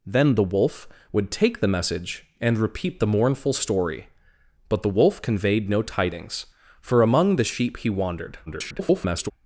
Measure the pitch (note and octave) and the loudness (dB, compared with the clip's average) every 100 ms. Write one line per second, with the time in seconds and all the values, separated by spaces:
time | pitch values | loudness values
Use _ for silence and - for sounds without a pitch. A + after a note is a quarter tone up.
0 | - A#2+ C#3+ G#2+ G2 F#2+ C3 - - - | -2 2 4 4 2 2 0 -2 -20 -20
1 | _ G#2+ G2+ - A3+ A#3 G2+ F2+ F2 E2+ | _ -4 -2 0 0 2 0 0 -2 -6
2 | F2 - _ _ A#2 A2+ A2 - F3+ F3+ | -8 -12 _ _ 0 0 0 -2 -6 -2
3 | G#2+ G#2 B2 C3+ C#3+ B2+ - F#2+ F2 C2 | 0 2 2 0 -2 -2 -2 0 0 -4
4 | - _ _ _ _ _ _ G#2 G#2 G2 | -14 _ _ _ _ _ _ -2 0 4
5 | E3 - - G#2 G2+ G#2+ G2+ G#2 G#2+ - | 4 2 -4 0 2 0 0 -2 -2 -2
6 | F#2 E2+ - - - _ _ _ - B2 | -2 -2 -12 -14 -14 _ _ _ 2 4
7 | A2+ C3 G3 F3+ A2+ - A#2+ - A#2 F#2+ | 6 4 4 2 0 0 -4 -2 -4 -2
8 | F#2 E2+ - - - - - - F#3+ F#3+ | -2 -4 -10 -12 -12 -10 -10 -6 0 0
9 | F#2 E2+ - _ | 0 -4 -6 _